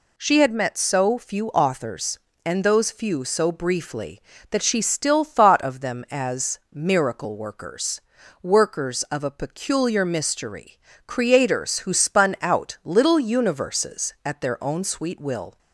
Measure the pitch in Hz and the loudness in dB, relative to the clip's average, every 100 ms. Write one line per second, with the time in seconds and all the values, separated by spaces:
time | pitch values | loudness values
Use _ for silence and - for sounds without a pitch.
0 | _ _ - 294 285 220 190 - - 190 | _ _ 2 4 4 2 -4 -2 0 2
1 | 196 240 - 202 220 - 143 131 117 85 | 2 0 -4 -6 -2 2 0 0 -10 -8
2 | - - _ _ 170 185 196 214 220 - | -8 -10 _ _ -4 0 2 2 0 -6
3 | 220 151 127 - 165 165 175 180 - 113 | -4 -4 -4 -2 -2 0 -2 -2 -4 -10
4 | 80 95 _ - - 208 - 233 - - | -10 -14 _ -20 -6 -2 -2 -2 -2 -2
5 | 285 302 302 - 208 175 135 131 135 123 | 0 0 0 6 6 6 0 -6 -8 -8
6 | 123 143 131 127 - - _ 143 165 185 | -8 -6 -4 -4 -6 -8 _ -6 0 2
7 | 139 117 107 104 107 - - - - - | 2 -2 -10 -8 -10 -10 -16 -8 -8 -8
8 | _ _ - _ 180 208 208 - 135 120 | _ _ -20 _ 4 4 4 0 -6 -6
9 | - 147 143 - - - - 277 247 214 | -6 -4 -6 -6 -12 -8 0 2 2 2
10 | 180 170 139 - 117 92 - _ _ - | 0 0 -2 -4 -8 -12 -16 _ _ -20
11 | - - 240 254 240 123 76 - - 175 | -8 -2 4 6 6 0 -2 -6 -2 -2
12 | - 208 196 - 170 131 - - - 185 | 2 4 2 0 0 0 0 -14 0 2
13 | 302 330 220 247 226 139 95 - - - | 4 2 2 0 0 -2 -4 -4 -6 -8
14 | - - 143 143 131 117 135 160 190 - | -10 -8 -8 -4 -4 -2 -4 -4 -6 -6
15 | 160 - 143 120 92 _ _ | -8 -6 -6 -6 -8 _ _